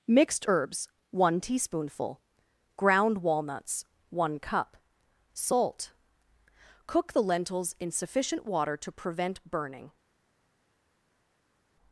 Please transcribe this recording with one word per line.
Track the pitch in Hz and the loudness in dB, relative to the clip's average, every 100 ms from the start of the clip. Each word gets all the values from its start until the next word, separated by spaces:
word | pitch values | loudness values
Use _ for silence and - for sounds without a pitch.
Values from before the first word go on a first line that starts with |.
| - | 6
Mixed | 240 311 - - | 6 6 2 2
herbs, | 175 131 - - _ _ | 2 2 -6 -12 _ _
one | 185 175 175 | 2 4 2
teaspoonful. | - 254 - 165 147 - 117 139 _ _ _ _ _ - | -2 -4 -2 -4 -6 -6 -8 -8 _ _ _ _ _ 0
Ground | 196 190 220 208 | 4 6 4 2
walnuts, | 170 156 147 139 - - - _ _ | 2 2 0 -8 -6 -8 -8 _ _
one | 170 160 151 | -2 -2 -2
cup. | - 202 - _ _ _ _ _ _ | -2 -2 -2 _ _ _ _ _ _
Salt. | - - 247 220 - - _ _ _ _ _ _ _ - _ - | -8 0 2 2 -2 -14 _ _ _ _ _ _ _ -20 _ -2
Cook | 320 - | -2 0
the | 294 | 0
lentils | 196 175 180 180 180 - | 2 0 0 -4 -6 -6
in | 175 | -8
sufficient | - 175 269 269 330 | -6 -2 -2 -2 -4
water | - 175 147 147 | -2 -2 -2 -4
to | - | -10
prevent | - 185 170 180 185 160 | -8 -6 -2 -4 -4 -6
burning. | 170 143 131 127 _ _ _ _ _ _ _ _ _ _ _ _ _ _ _ _ _ _ _ _ | -6 -6 -10 -18 _ _ _ _ _ _ _ _ _ _ _ _ _ _ _ _ _ _ _ _